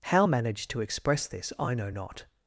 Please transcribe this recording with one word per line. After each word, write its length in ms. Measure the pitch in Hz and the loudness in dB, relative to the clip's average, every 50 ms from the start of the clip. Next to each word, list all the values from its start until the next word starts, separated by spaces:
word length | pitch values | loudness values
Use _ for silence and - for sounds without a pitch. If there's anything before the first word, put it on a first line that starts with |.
| - | 0
How 220 | - 180 185 202 | 4 6 6 6
managed 480 | 180 135 123 113 117 107 - - - | 6 4 2 2 0 -2 -4 -6 -6
to 100 | - 120 | -4 -4
express 460 | 110 - - - _ 143 147 143 - | -2 -4 -4 -2 _ 2 2 2 0
this 260 | - - 95 - - - - | -6 -8 -8 -8 -8 -6 -4
I 160 | 143 - 127 | -2 0 0
know 160 | 117 101 101 | -2 -2 -4
not. 360 | 98 101 95 - - - - _ _ _ _ | -6 -8 -8 -8 -12 -16 -18 _ _ _ _